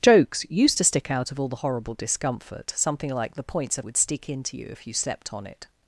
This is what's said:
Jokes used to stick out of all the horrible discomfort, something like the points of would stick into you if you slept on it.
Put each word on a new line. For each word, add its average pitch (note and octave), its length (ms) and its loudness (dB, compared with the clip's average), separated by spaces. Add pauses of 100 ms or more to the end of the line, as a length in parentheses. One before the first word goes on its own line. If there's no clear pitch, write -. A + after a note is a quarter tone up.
Jokes - 480 6
used A3+ 300 4
to F3+ 80 0
stick - 260 2
out C3 220 -2
of C#3 80 -6
all C3+ 80 0
the B2 80 -6
horrible A#2+ 360 -4
discomfort, - 800 -4
something D3 400 -2
like A#2+ 220 -4
the C3+ 80 -8
points D3 340 -4
of B2+ 80 -8
would A2+ 140 -8
stick - 340 -2
into C3+ 260 -8
you A#2 140 -10
if - 160 -14
you A2+ 80 -12
slept - 400 -6
on G2+ 100 -8
it. - 220 -16 (220)